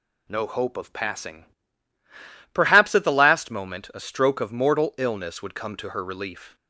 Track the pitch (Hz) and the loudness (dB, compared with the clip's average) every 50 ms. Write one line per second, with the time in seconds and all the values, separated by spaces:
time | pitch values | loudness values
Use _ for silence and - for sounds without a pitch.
0 | _ _ _ _ _ _ 98 110 110 - - 123 127 123 _ 101 87 - _ - | _ _ _ _ _ _ -6 -6 -6 -4 -2 -4 -4 -2 _ -8 -12 -10 _ -6
1 | 113 107 98 - - 87 80 80 80 _ _ _ _ _ _ _ _ _ _ _ | -6 -6 -6 -8 -12 -14 -16 -16 -20 _ _ _ _ _ _ _ _ _ _ _
2 | _ _ - - - - - - - _ _ - 165 139 - 202 208 - - 202 | _ _ -20 -20 -20 -20 -20 -20 -20 _ _ 0 4 8 8 6 6 6 2 2
3 | - 160 143 139 143 147 160 156 - - 117 101 95 92 92 92 - - - 98 | 2 4 4 6 6 6 6 4 0 -10 -8 -8 -8 -8 -10 -10 -12 -14 -16 -14
4 | - - - - 131 135 135 - 123 104 117 120 131 143 151 151 151 156 _ - | -14 -12 -2 2 2 2 2 0 -6 -6 -4 0 2 2 2 2 0 -4 _ -4
5 | 131 123 110 101 90 85 - - - 98 - - - 107 101 - - 95 - 104 | -4 -4 -4 -4 -8 -10 -10 -10 -12 -12 -10 -10 -10 -10 -10 -10 -12 -8 -8 -8
6 | 92 90 92 95 101 98 85 - - - _ _ _ | -8 -8 -8 -8 -8 -10 -10 -16 -20 -20 _ _ _